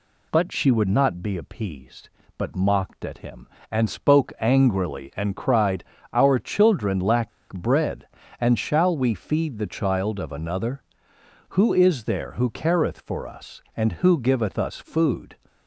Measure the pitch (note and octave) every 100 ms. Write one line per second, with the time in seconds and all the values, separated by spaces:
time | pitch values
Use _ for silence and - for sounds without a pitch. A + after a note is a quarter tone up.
0 | _ _ _ D#3 F3 - C#3 A2+ G2 A2+
1 | C3+ F2 G2 F#2+ D#2 - G#2 C#2 B1+ -
2 | - _ _ - F#2 F2 G2 G2+ F#2+ -
3 | E2 D2 C#2+ B1 - - - G#2+ A2+ -
4 | - C#3+ B2+ - A2+ C3+ C3 F#2+ F2 C2+
5 | C#2 - G2+ F#2+ - A#2+ G#2 F#2+ - _
6 | - A#2 C#3 C3 - - A3 E3+ G2+ F#2+
7 | F#2 A#2+ A2+ _ _ F#2 A2 C#3+ C3+ B1+
8 | - _ - - A#2+ A#2+ - D3+ F3+ D#3
9 | B2+ G#2+ - D#3 D#3+ A2 G#2 - G2 F#2+
10 | G2+ G2+ D#2 D#2+ D#2+ F#2 A2+ C#3 _ _
11 | _ _ _ _ _ - A3+ F3+ F#3 C#3
12 | A2 F#2 B1+ F2+ A#2+ - D#3 F3 A#2 -
13 | - E2+ B1 - - - _ - A2 E2+
14 | F3+ E3 A#2+ C3 G#2 - G2 - - D#3+
15 | D#3+ E2+ - - _ _